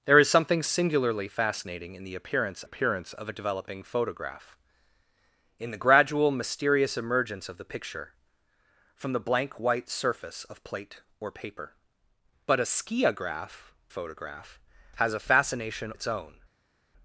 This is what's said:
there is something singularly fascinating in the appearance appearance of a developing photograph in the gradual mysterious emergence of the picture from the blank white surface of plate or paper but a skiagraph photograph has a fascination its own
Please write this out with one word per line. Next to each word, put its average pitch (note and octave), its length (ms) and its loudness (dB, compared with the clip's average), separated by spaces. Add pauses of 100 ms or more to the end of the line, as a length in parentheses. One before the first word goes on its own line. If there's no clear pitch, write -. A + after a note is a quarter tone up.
there C#3+ 140 10
is C#3+ 100 8
something E3 340 4
singularly B2+ 640 2
fascinating F#2 640 -4
in F#2 100 -12
the F#2 120 -8
appearance G#2 480 -4
appearance G#2 500 -2
of G#2+ 160 -10
a G2+ 60 -8
developing G2 500 -6
photograph F#2+ 720 -4 (1000)
in A#2 120 -8
the G#2+ 60 -10
gradual C#3+ 560 6
mysterious C#3 640 0
emergence A#2 500 -4
of F2 100 -12
the - 140 -16
picture - 440 -10 (840)
from C3+ 160 -4
the A#2 100 0
blank B2 380 0
white A#2+ 280 2
surface - 540 -4
of - 220 -16
plate - 380 -10 (180)
or G#2 100 -6
paper - 460 -12 (680)
but C3+ 120 4
a A#2+ 60 2
skiagraph G2+ 1040 -2 (160)
photograph D2+ 720 -12 (360)
has A2+ 180 0
a G#2 100 -6
fascination A#2 680 0
its - 160 -8
own E2 320 -6 (640)